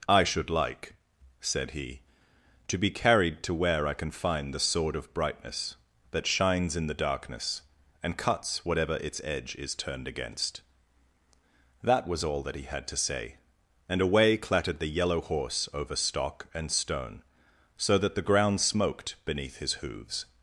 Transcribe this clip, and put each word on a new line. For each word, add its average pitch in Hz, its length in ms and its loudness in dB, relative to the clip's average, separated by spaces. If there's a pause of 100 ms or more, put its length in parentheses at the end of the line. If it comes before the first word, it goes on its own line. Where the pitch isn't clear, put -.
I 98 140 8
should - 260 0
like," 76 460 -2 (460)
said 65 300 -4
he," 64 320 -8 (680)
to 101 80 0
be 95 120 2
carried 90 540 4
to 90 100 -2
where 82 320 2
I 73 80 0
can 78 180 -4
find 73 420 -2
the 73 60 -6
Sword 78 360 0
of 73 180 -6
Brightness - 640 -4 (360)
that - 140 -2
shines 90 520 2
in 80 100 0
the 73 60 -2
darkness 67 720 -4 (380)
and 85 160 -4
cuts - 460 -2
whatever 82 320 0
its - 300 -6
edge 69 320 -6
is 67 180 -8
turned 65 320 -6
against." 62 540 -8 (1200)
That 120 260 2
was 85 160 -2
all 73 200 -2
that 71 120 -6
he 71 80 -8
had 69 240 -8
to - 100 -6
say, 60 380 -4 (540)
and 92 100 0
away 107 380 6
clattered 90 420 0
the 80 80 -2
yellow 85 320 2
horse 71 540 -2
over 71 240 -4
stock - 560 -4
and 80 180 -6
stone 65 520 -4 (520)
so - 220 4
that 95 180 2
the 101 60 0
ground 101 400 4
smoked - 640 0
beneath 71 320 -4
his 71 180 -4
hoofs. 55 500 -8 (180)